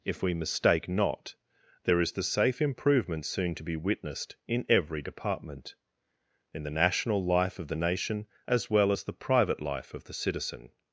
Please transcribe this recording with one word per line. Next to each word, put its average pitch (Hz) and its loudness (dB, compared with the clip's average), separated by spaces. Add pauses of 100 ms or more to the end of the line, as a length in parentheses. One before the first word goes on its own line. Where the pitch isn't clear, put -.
If - -4
we 90 2
mistake 82 2
not, 92 -2 (480)
there 87 4
is 85 0
the 95 -4
safe 117 0
improvement 131 0
soon 87 0
to - -12
be 82 -4
witnessed 80 -4 (120)
in 120 -2
every 80 2
department, 76 -6 (760)
in 80 -6
the 73 -4
national 90 2
life 90 2
of 80 -8
the 78 -2
nation 92 -2 (200)
as 123 0
well 101 6
as 101 0
the - -6
private 110 2
life 69 -4
of 76 -10
the - -14
citizen. 73 -4 (240)